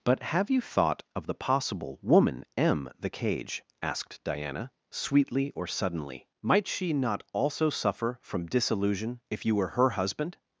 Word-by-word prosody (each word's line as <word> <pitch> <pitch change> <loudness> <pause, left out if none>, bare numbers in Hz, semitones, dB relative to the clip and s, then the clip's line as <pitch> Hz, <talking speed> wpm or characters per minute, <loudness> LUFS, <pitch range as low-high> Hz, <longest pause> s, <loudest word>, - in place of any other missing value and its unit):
"But 125 +1 +3
have 190 +6 +1
you 265 -1 +4
thought - - +1
of - - -5
the - - -2
possible 105 - -1
woman 60 - +5
m 70 -4 +2
the - - -3
cage?" - - -3 0.2
asked - - -4
Diana, 75 - -4 0.2
sweetly 140 0 +2
or 90 - -4
suddenly. 80 -8 -3
"Might 200 -1 +4
she 180 -3 -1
not 125 -8 0
also 150 +2 +2
suffer 120 -4 -1
from 85 -1 -5
'disillusion' 110 +1 +1
if 110 - -5
you 110 - +3
were 95 -2 +1
her 130 +1 +4
husband?" 110 - -2
115 Hz, 160 wpm, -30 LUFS, 90-140 Hz, 0.2 s, woman